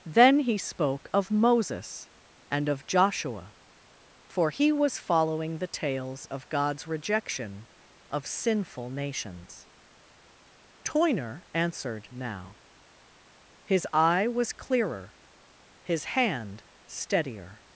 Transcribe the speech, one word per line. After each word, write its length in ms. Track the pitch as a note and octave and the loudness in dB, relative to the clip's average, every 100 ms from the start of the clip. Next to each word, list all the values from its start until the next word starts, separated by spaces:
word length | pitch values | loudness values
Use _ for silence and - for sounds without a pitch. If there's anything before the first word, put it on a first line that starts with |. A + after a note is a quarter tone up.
Then 340 | E3 D#3 B3+ C#4+ | 2 8 8 8
he 180 | B3 G#3 | 4 -2
spoke 520 | - - D3 C#3 - | -4 0 0 0 0
of 160 | G3 F#3+ | 0 2
Moses 800 | G#3 A#3 A#3+ G#3 G2 - - - - - _ - | 4 4 4 2 -6 -8 -14 -16 -20 -20 _ -4
and 180 | C#3+ D3 | -2 0
of 200 | C3+ - | -2 0
Joshua, 680 | F3+ G3 - C#3 G#2+ F#2+ - - - - - - - - | 4 4 2 -6 -8 -12 -20 -20 -20 -20 -20 -20 -20 -6
for 220 | - D#3 | 0 0
he 220 | - D4 | 4 2
was 260 | D4 C#4+ - | 4 0 0
following 600 | - E3 D#3+ D#3+ D#3+ D#3+ | 2 2 4 0 -4 -4
the 100 | F3 | -6
tales 580 | - D3+ C3+ C3 C3+ | -4 -2 -2 -4 -10
of 240 | - C3+ - | -10 -10 -4
God's 380 | D3 D3 D3 D#3+ | -2 0 -2 -6
rejection 800 | D#3 D3+ G#3+ - - A2 G2 A2+ - - - - | -6 -2 -2 -2 -8 -8 -10 -16 -20 -20 -20 -6
of 160 | D3 | -6
sinful 640 | - - A#3 G#3+ F#3+ - B2 | -6 -2 0 0 -2 -6 -6
nations. 760 | C3+ C#3+ C#3 G2+ F2 F2 - - - - - - - - - - - - - | -4 -4 -6 -8 -12 -16 -20 -20 -20 -20 -20 -20 -20 -20 -20 -20 -20 -20 -16
Toyner 600 | - D4+ E4+ G3+ A#2 C#3 - | -4 0 2 0 -2 -10 -6
answered 540 | E3 E3+ - B2+ A2 - | -2 -2 -2 -6 -6 -10
now. 460 | B2 B2 G2 F2+ G2+ - - - - - - - - - - | -8 -8 -8 -12 -18 -20 -20 -20 -20 -20 -20 -20 -20 -20 -20
His 220 | - F#3 - | 0 0 2
eye 340 | D#3 D#3+ F3 A3 | 2 4 4 2
was 260 | A#3 A#3+ | 0 -4
clearer, 640 | - - B3+ G3 G2+ F#2 - - - - _ - - | -6 -2 0 0 -4 -10 -18 -20 -20 -20 _ -20 -16
his 240 | - E3 | -4 -2
hand 580 | - C4 A#3+ C3 G#2 G2+ - - | 0 0 0 -2 -6 -12 -16 -20
steadier. 760 | - - - F#3 C#3+ G#2+ F2 G2+ - | -16 -14 -2 0 0 -8 -12 -16 -20